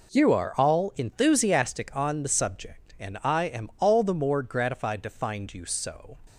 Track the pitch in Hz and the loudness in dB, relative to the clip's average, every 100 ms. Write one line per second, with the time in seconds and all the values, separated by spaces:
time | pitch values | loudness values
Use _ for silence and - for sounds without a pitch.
0 | - 294 285 107 90 - 139 160 196 - | 0 4 6 4 2 2 4 4 0 -4
1 | 117 - 285 285 220 160 123 - - 143 | -6 2 2 4 4 2 0 -4 -8 -4
2 | 143 151 139 - 110 95 - - - - | -4 -2 -2 -2 -2 -6 -16 -18 -20 -14
3 | 98 98 131 160 175 120 110 - 196 226 | -12 -4 -2 0 -2 -6 -12 0 4 4
4 | 202 175 139 143 127 123 123 127 113 107 | 2 0 0 0 -2 -2 -2 -2 -4 -4
5 | 104 - 117 107 101 87 85 - - 80 | -8 -6 -6 -4 -8 -10 -8 -6 -6 -12
6 | - - - | -18 -20 -20